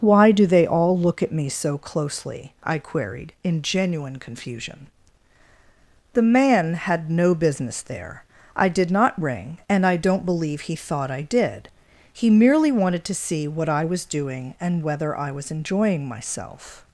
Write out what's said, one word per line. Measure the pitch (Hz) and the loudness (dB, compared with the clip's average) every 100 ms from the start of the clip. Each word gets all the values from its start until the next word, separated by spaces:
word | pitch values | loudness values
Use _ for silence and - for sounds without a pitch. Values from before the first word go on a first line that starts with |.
"Why | 214 202 214 | 6 8 8
do | 208 196 | 6 6
they | 180 | 6
all | 165 165 170 185 | 4 2 2 2
look | 175 - | 0 0
at | - | -4
me | 156 139 | -2 -4
so | - 156 143 | -4 -4 -4
closely?" | - 160 147 - - 117 135 _ | -6 -6 -4 -8 -10 -12 -16 _
I | - 156 | -6 -6
queried, | - 160 104 123 160 _ | -4 -6 -6 -10 -16 _
in | 185 165 | -4 -2
genuine | 143 190 190 165 139 131 | -2 -2 -2 -4 -8 -12
confusion. | - 117 - 117 - - 139 _ _ _ _ _ _ _ _ _ _ _ _ | -14 -14 -12 -12 -14 -16 -20 _ _ _ _ _ _ _ _ _ _ _ _
"The | 247 | 2
man | 226 247 269 226 165 170 | 4 6 6 4 2 -4
had | - 170 160 | -2 -2 0
no | 165 175 170 | 2 2 4
business | 160 143 123 - | 0 0 -6 -8
there. | - 98 85 - _ _ - - | -12 -12 -12 -18 _ _ -12 0
I | 190 | 0
did | 170 175 | 2 0
not | 196 247 - | 2 2 0
ring, | 156 113 113 165 - | -4 -4 -10 -16 0
and | 202 185 | 2 2
I | 175 | 2
don't | 185 190 | 0 0
believe | 180 170 156 147 | -2 -2 -4 -6
he | - 160 | -8 -8
thought | - 147 131 | -6 -4 -4
I | 131 | -6
did. | 151 247 170 92 - _ _ _ _ | -2 0 0 -4 -18 _ _ _ _
He | - 233 | -2 4
merely | 214 240 302 311 | 6 8 6 4
wanted | 240 185 175 | 2 0 -2
to | - 185 | -6 -8
see | - 160 147 | -4 -4 -4
what | 156 160 | -4 -2
I | 147 | 0
was | 165 180 - | -2 -4 -4
doing | 151 139 131 127 - | -6 -4 -8 -12 -8
and | 175 175 | -4 -2
whether | 151 147 151 - | -2 -4 -4 -4
I | 143 | -8
was | 139 139 | -8 -8
enjoying | 156 151 190 214 170 139 | -8 -4 0 0 -2 -6
myself. | 113 - - 90 - - - _ | -10 -10 -10 -12 -16 -20 -20 _